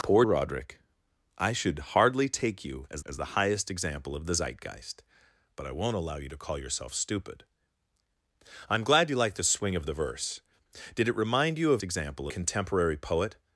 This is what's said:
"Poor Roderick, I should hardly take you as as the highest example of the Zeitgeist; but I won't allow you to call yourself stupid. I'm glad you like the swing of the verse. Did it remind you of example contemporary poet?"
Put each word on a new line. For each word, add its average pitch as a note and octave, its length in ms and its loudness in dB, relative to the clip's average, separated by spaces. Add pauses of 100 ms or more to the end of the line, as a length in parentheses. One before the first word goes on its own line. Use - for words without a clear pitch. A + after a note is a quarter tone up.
"Poor G#2+ 220 8
Roderick, C#2 600 0 (580)
I G#2+ 140 0
should D2 400 -4
hardly B2+ 360 6
take - 340 -2
you C2+ 280 -10
as D2 140 -8
as C2+ 100 -10
the C#2+ 160 -6
highest G2+ 380 2
example C#2+ 460 -6
of D2+ 100 -6
the E2+ 80 0
Zeitgeist; - 680 -6 (540)
but C#2 100 -8
I C2+ 60 -6
won't G#2 240 -2
allow D#2+ 220 -4
you C#2 100 -10
to C#2 100 -14
call D2+ 200 -6
yourself B1+ 360 -8
stupid. - 520 -6 (1200)
I'm A2 160 2
glad D3+ 240 6
you C#3 80 0
like A2+ 200 2
the G#2 80 -4
swing G2 320 0
of D#2 100 -2
the D2+ 80 -4
verse. - 480 -4 (520)
Did A2+ 140 2
it A#2 80 2
remind B2+ 420 2
you D#3+ 140 4
of A2 100 4
example D2 460 -4
contemporary F2 720 0
poet?" F2 400 -2 (200)